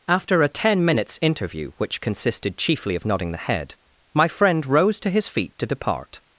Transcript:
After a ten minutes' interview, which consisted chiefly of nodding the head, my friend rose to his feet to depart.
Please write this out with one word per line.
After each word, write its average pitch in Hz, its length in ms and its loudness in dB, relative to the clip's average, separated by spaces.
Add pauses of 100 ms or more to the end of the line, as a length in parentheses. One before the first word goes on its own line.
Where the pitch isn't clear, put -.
After 180 340 2
a 147 80 4
ten 190 380 2
minutes' 135 360 2
interview, 80 560 -2
which - 220 -4
consisted - 580 -2
chiefly 104 380 0
of 85 100 -6
nodding 92 260 0
the 85 60 -6
head, 80 380 -4 (380)
my 160 140 4
friend 160 380 2
rose 165 360 2
to 196 80 -2
his 208 180 0
feet - 300 -4
to 120 80 -2
depart. 82 540 -4 (200)